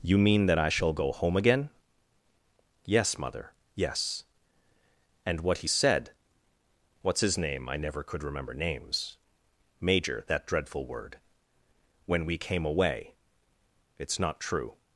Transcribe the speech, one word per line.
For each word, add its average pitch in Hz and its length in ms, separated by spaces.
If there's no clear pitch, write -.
You 92 140
mean 104 300
that 85 100
I 78 120
shall 80 240
go 71 180
home 85 260
again?" 123 320
"Yes, 104 340
mother, - 340
yes." - 480
"And 85 140
what 87 180
he - 80
said, - 460
what's 92 180
his 101 160
name, 69 320
I 67 80
never 73 260
could 73 220
remember 69 300
names, 76 640
Major, 85 480
that 76 180
dreadful 73 400
word, 58 320
when 85 200
we 82 120
came 85 300
away, 78 480
it's - 220
not 82 200
true? 65 380